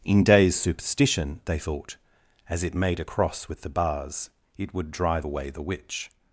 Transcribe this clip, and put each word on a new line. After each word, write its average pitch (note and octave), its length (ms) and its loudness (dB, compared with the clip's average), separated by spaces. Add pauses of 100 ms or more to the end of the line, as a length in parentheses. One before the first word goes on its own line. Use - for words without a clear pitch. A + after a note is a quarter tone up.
In G2 200 6
days G2+ 320 8
superstition, E2+ 880 -2
they E2 140 -2
thought, D2+ 400 -8 (520)
as E2+ 140 -2
it F2 100 -4
made F2+ 260 0
a E2 60 -6
cross - 460 -2
with - 140 -10
the - 60 -10
bars, D2 640 -4 (260)
it G2 180 -8
would E2 160 -4
drive E2 340 0
away C#2+ 260 -6
the D2 120 -10
witch." - 480 -8 (220)